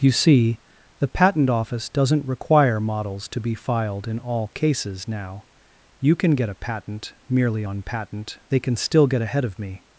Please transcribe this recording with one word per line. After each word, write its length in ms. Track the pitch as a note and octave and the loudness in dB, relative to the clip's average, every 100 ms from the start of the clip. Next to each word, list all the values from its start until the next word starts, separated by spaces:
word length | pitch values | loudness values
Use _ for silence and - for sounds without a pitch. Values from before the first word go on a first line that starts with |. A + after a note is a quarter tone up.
"You 80 | C3+ | 4
see, 500 | B2 E3+ C3+ A2+ A#2 _ _ _ _ | 4 6 6 4 -2 _ _ _ _
the 100 | C3+ | -4
patent 400 | - F#3 F3 C3 | 4 4 4 2
office 400 | A#2 A2+ A#2+ - | 0 -2 -6 -4
doesn't 380 | C#3+ C3 D3+ | 0 2 2
require 540 | C3 C3 - D3+ C3+ A2 | 0 -8 2 4 4 2
models 480 | A2 G#2+ G#2 G2 - | -2 -2 -6 -8 -8
to 100 | - | -6
be 140 | A2 | -4
filed 540 | A2 - A#2 A2 G2+ A2 | -4 -2 -2 -2 -4 -6
in 100 | A2+ | -8
all 300 | B2 A#2+ G#2+ | -4 -4 -4
cases 520 | - D#3 C#3 G#2 F#2+ - | -2 0 0 -6 -8 -8
now. 360 | G#2+ F#2+ G2 _ _ _ _ _ _ | -8 -8 -12 _ _ _ _ _ _
You 160 | C3+ | 2
can 180 | E3 F3 | 2 2
get 160 | C3+ A2 | 2 0
a 60 | |
patent 580 | F#2+ - A2 - G#2+ - _ - | -4 -8 -8 -8 -10 -12 _ -2
merely 340 | B2+ B2 A2 | 0 0 -2
on 200 | G#2 G2 | -4 -6
patent. 580 | - A2+ - G#2 G#2 - _ | -6 -8 -8 -10 -12 -16 _
They 100 | C3+ | -2
can 160 | C3+ A#2+ | 0 -4
still 320 | - D#3 C#3 | 2 4 4
get 140 | B2+ | 2
ahead 220 | A2 C#3+ | -2 -2
of 140 | A#2+ F2+ | -4 -6
me." 240 | G2 F#2 _ | -10 -12 _